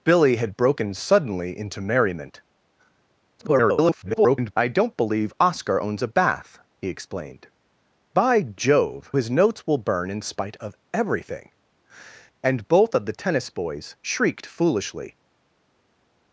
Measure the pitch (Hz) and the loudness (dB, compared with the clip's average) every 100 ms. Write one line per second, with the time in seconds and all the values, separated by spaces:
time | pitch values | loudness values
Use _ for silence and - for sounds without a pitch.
0 | - 175 143 117 117 95 123 139 107 95 | 4 6 6 2 -2 0 0 2 -4 -6
1 | - 202 135 92 90 - 104 - 98 127 | 2 2 4 -4 -6 -8 -10 -8 -2 0
2 | 107 85 69 - _ _ _ _ _ _ | 0 -2 -10 -16 _ _ _ _ _ _
3 | _ _ _ _ - 135 113 98 165 - | _ _ _ _ 0 4 4 4 2 0
4 | 92 110 196 139 117 - 120 180 226 - | -6 2 4 4 0 0 0 0 0 0
5 | 110 107 107 - 180 - - 95 104 104 | 0 0 -2 2 0 0 -2 0 0 -4
6 | 117 180 175 73 - - _ _ 98 80 | 0 2 0 -2 -10 -20 _ _ -8 -8
7 | - 95 73 64 - _ _ _ _ _ | -10 -10 -10 -16 -20 _ _ _ _ _
8 | _ 175 247 233 135 98 123 143 82 67 | _ -2 2 0 -2 -4 2 2 2 -6
9 | - 139 113 131 214 214 - 147 107 92 | -4 -4 0 2 2 0 -2 -2 0 -2
10 | 90 104 - - 98 - 107 - _ 196 | -4 -6 -8 -8 -8 -8 -14 -14 _ -4
11 | 214 101 - 87 - _ _ _ _ - | -2 -4 -4 -14 -14 _ _ _ _ -20
12 | - - _ _ 131 127 - 170 220 123 | -20 -20 _ _ -2 -2 2 4 4 0
13 | 107 - 190 147 - - 85 76 - - | -2 -6 -2 -2 -4 -8 -6 -8 -12 -14
14 | - - 220 117 - - 170 110 - 82 | -10 -2 -2 -2 -16 -2 0 0 -4 -12
15 | 65 _ _ _ _ _ _ _ _ _ | -14 _ _ _ _ _ _ _ _ _
16 | _ _ _ | _ _ _